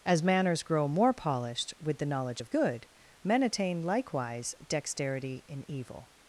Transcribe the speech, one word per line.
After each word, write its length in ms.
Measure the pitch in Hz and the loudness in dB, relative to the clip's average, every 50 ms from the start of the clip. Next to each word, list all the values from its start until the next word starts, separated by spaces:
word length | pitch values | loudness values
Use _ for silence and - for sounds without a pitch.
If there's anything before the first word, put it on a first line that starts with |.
| _ | _
As 200 | 185 180 160 160 | 4 4 4 6
manners 400 | 185 185 185 190 180 170 151 - | 4 4 4 4 4 2 0 0
grow 240 | - 165 151 147 | 0 2 2 2
more 260 | 143 147 180 226 262 247 | 2 2 4 4 4 4
polished, 640 | - - 160 135 123 120 120 120 - - - - - | 2 0 0 0 0 -2 -4 -4 -6 -6 -6 -8 -6
with 200 | 156 156 147 - | -2 -2 -2 0
the 80 | 151 | -2
knowledge 340 | 143 143 135 131 123 120 - | -2 0 -2 -2 -4 -4 -6
of 140 | 120 - | -6 -2
good, 380 | - 311 294 175 120 117 - - - - - - - - - | 2 2 2 2 0 -2 -10 -16 -20 -20 -20 -20 -20 -6 0
men 200 | 185 220 254 269 | 2 4 4 4
attain 380 | 226 - - 196 185 175 170 | 2 2 0 0 0 0 -2
likewise 720 | 165 170 196 247 262 - - 139 123 117 120 120 123 - - - - | 0 0 0 0 -2 -2 -4 -2 -2 -2 -6 -6 -8 -8 -10 -10 -6
dexterity 760 | - 156 147 - - - - 143 135 135 135 131 131 131 127 - | -2 -2 -2 -2 -4 -4 -4 -2 -2 -2 -4 -4 -6 -8 -10 -12
in 160 | - 147 135 - - | -12 -12 -12 -8 -8
evil. 380 | 151 135 120 - - - 123 - - - - | -8 -8 -8 -8 -12 -16 -16 -18 -20 -20 -20